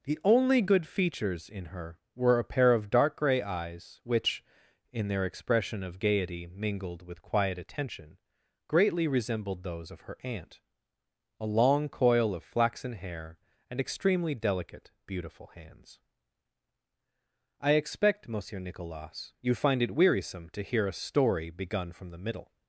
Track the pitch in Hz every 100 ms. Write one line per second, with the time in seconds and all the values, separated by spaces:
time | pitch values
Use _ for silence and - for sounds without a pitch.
0 | - 151 196 240 254 262 190 190 160 -
1 | 175 - 101 87 - 104 85 92 82 85
2 | _ - 123 120 110 131 127 117 104 123
3 | 151 - 143 131 101 90 85 85 - -
4 | - 117 - - _ _ _ _ _ 120
5 | 104 98 92 - - 117 - 104 92 90
6 | 104 104 90 87 87 92 107 101 92 85
7 | 87 87 - 104 98 90 85 - 139 -
8 | 78 85 _ _ _ _ _ 156 208 175
9 | 160 131 110 110 101 92 92 85 82 95
10 | - - 127 107 - - _ _ _ _
11 | _ _ _ _ 110 107 127 143 151 -
12 | 123 120 110 87 - 120 117 - 127 107
13 | 90 85 80 87 _ _ _ 123 131 -
14 | 190 185 165 127 104 92 85 - - _
15 | - 92 82 - - - 80 - - -
16 | _ _ _ _ _ _ _ _ _ _
17 | _ _ _ _ _ _ 143 151 151 -
18 | 208 202 - 110 - 98 92 87 85 78
19 | 78 - - _ 123 123 143 131 117 123
20 | 180 110 - 90 85 - 98 113 98 -
21 | - 147 127 87 82 82 92 98 87 -
22 | 90 85 104 98 - _